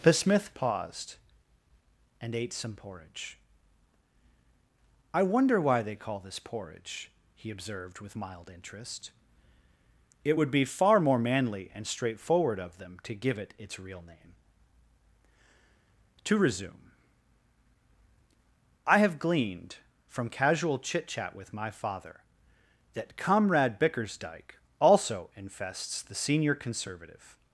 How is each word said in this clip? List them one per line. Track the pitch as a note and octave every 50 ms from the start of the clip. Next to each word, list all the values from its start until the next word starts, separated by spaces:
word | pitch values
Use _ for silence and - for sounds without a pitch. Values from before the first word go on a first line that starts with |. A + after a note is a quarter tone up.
| -
The | D#3+ D#3+
smith | - - F#3+ G3+ G3+ G3+ - -
paused, | - C3+ A#2+ G#2 F#2 F2 E2+ - - - - - - _ _ _ _ _ _ _ _ _ _ _ _ _ _ _ _ _ _ _ _
and | A#2+ A#2 A2+
ate | A#2 A#2+ A#2+ -
some | - - A#2 G#2
porridge. | - - G2+ F#2 F2 D#2+ - _ - - - - _ _ _ _ _ _ _ _ _ _ _ _ _ _ _ _ _ _ _ _ _ _ _ _ _ _ _ _ _ _ _ _ _ _ _ -
'I | E3+ G3
wonder | F#3 G3 B3 C4+ C4 B3 G3
why | D#3 C#3 B2 A#2+ G#2+
they | G#2 G#2+
call | G2 - A2+ G#2 G2
this | F2+ F#2+ - -
porridge,' | _ - - A2+ F#2+ D#2 E2 F2 _ - - - - - _ _ _ _ _
he | _ - A2
observed | G#2+ F#2+ F2+ G#2+ G#2 F#2+ F2+ F#2 F#2 -
with | G#2+ G2+ -
mild | A2 G2+ F#2 F#2 F2 F2 -
interest. | F2+ E2+ - - - G#2 A#2+ - - - - - _ _ _ _ _ _ _ _ _ _ _ _ _ _ _ _ _ _ _ _ _ _ _
'It | D3 D#3
would | D#3+ D#3 C3+
be | C3 C#3+ C#3
far | B2+ - - F#3+ G3 A3 G#3
more | D#3+ C#3 C3 A#2+
manly | A#2 A#2+ B2+ C#3 C3 A#2 G#2 G2 F#2 F2
and | - G2+ G#2
straightforward | - - - B2+ A#2 A2+ G#2 - - E3 F3 E3+ C3 G#2+ F#2+
of | F2+ F2+ -
them | - F#2+ F2 F2+ F2+ -
to | - A#2
give | G2+ A#2 C3 A#2 G2+
it | G2 - -
its | - G#2+ G2 - -
real | F#2+ F#2 F#2+ F2+
name. | E2+ E2+ E2 D#2 D#2+ E2+ - _ _ _ _ _ _ _ _ _ _ _ _ _ _ _ _ _ _ _ _ _ _ _ _ _ _ _ _ _ _ _ _ _ _ _ _ _ _
To | - G3+
resume. | G#3+ G3 C3+ F#2+ F2+ G2 E2 - - - - _ _ _ _ _ _ _ _ _ _ _ _ _ _ _ _ _ _ _ _ _ _ _ _ _ _ _ _ _ _ _ _ _ _ _ _ _ _ _
I | C#3+ F3+ G#3
have | G#3 G3+ E3 C#3
gleaned, | - E3 F3 D#3 A#2+ G2+ F2+ F2 F2 F#2 - - _ _ _ _ _
from | _ - - A#2+ A2+
casual | - - C3+ C#3+ E3 D#3 E3 E3 C#3 B2+
chit | - - - B2 -
chat | - - B2 A2 - -
with | G2+ F#2+ - -
my | G#2+ G#2+ A2
father, | - - - G#2+ G2 F#2 - E2 - - _ _ _ _ _ _ _ _ _ _ _ _ _ _ _
that | A2 G#2+ - -
Comrade | - - - F#3+ G#3+ G#3+ G3 F3 D3 C3+ B2 G#2 -
Bickersdyke | D#3 D#3+ - B2+ A2+ G#2 - - - E2+ E2 D#2 - - - _ _ _ _ _
also | D3 E3 G3+ F#3+ - - A2+ F#2 E2+ - _
infests | G#2 G2 G2 - - G2+ F#2 F#2+ - - - - -
the | - - G2+
Senior | - - - D3 D#3 D#3 D3 C#3+
Conservative. | - - A#2+ A2 - - G2 F#2 E2+ E2+ D#2+ D#2 - - - - _ _ _